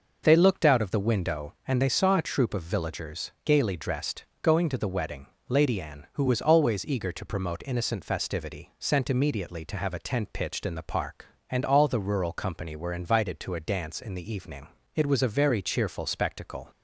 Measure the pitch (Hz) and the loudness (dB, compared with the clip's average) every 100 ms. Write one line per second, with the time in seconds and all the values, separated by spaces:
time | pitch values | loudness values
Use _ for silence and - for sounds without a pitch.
0 | _ _ - 160 185 - 151 123 107 104 | _ _ 6 8 6 6 4 4 4 0
1 | 104 107 87 78 73 _ - 127 131 - | 2 2 0 -4 -6 _ -2 2 2 2
2 | 190 190 - - 120 95 82 98 80 - | 4 4 2 0 2 0 -2 -2 -2 -6
3 | 78 82 - _ - 147 113 87 - 78 | -10 -8 -12 _ 2 2 2 -2 -4 -4
4 | - - _ _ - 160 170 123 101 92 | -6 -10 _ _ 2 2 2 -2 -2 -2
5 | 80 69 67 _ - 131 143 104 78 73 | -4 -8 -14 _ 0 2 2 0 -4 -12
6 | - - 135 117 - 165 139 101 - 127 | -10 -2 0 2 4 4 4 0 -2 -2
7 | 95 - - 101 92 85 - 123 - 104 | -2 -6 -6 -4 -2 -4 -4 -4 -2 -6
8 | - 95 - 92 76 67 73 _ - 143 | -2 -4 -2 -4 -6 -12 -16 _ -2 0
9 | 131 127 147 107 85 87 80 95 95 85 | 2 2 2 0 -4 -8 -6 -4 -4 -4
10 | - 123 104 - 80 - 95 82 - 92 | -4 -2 -2 -4 -4 -4 -4 -4 -4 -4
11 | 71 - - _ _ 127 127 139 147 117 | -4 -10 -20 _ _ -4 2 4 4 0
12 | 98 101 85 - 98 85 82 76 85 87 | 0 0 0 -2 -4 -4 -8 -6 -4 -4
13 | 85 113 98 - - 85 80 95 80 - | 2 2 2 -6 -4 -4 -2 -4 -4 -10
14 | 107 92 87 104 - 71 73 _ _ - | -8 -8 -6 -8 -8 -12 -14 _ _ -2
15 | 143 135 120 110 147 113 - - 101 - | 2 2 2 2 2 2 0 0 -2 -2
16 | 80 - 85 - - 67 65 _ | -6 -2 -2 -4 -10 -10 -12 _